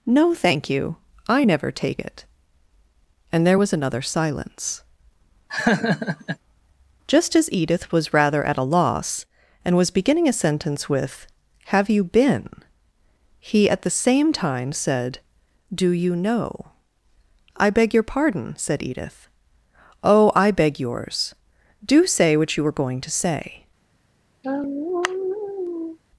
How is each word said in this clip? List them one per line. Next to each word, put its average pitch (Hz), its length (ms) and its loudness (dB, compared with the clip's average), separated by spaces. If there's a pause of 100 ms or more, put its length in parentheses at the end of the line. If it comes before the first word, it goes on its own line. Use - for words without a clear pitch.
'No, 302 300 4
thank 175 360 0
you. 147 280 -2 (300)
I 269 180 2
never 170 280 2
take - 300 -4
it.' - 260 -14 (1080)
And 165 140 2
there 190 120 4
was 202 140 2
another 135 300 -2
silence. - 800 -6 (2250)
Just - 280 2
as 320 160 2
Edith 165 400 -2
was 165 220 0
rather 147 300 2
at - 140 -2
a 131 60 -2
loss, 135 640 0 (380)
and 175 120 2
was 180 140 4
beginning 302 380 2
a 247 40 2
sentence 147 560 -2
with 139 380 -4 (400)
'Have 202 240 0
you 208 140 2
been' 196 460 2 (920)
he 208 280 2
at - 140 0
the 180 80 -2
same 285 420 2
time 135 400 -4
said 127 460 -4 (560)
'Do 175 160 0
you 175 260 0
know?' 196 560 -4 (840)
'I 202 160 2
beg 226 220 2
your 226 100 4
pardon,' 190 520 -2
said - 260 -4
Edith. - 460 -10 (760)
'Oh, 208 320 6
I 202 160 4
beg 156 260 2
yours.' - 560 -6 (500)
'Do 311 220 6
say 165 300 2
what 156 200 0
you 156 60 -2
were 147 100 0
going 127 280 -4
to 156 100 -12
say.' - 560 -6 (2500)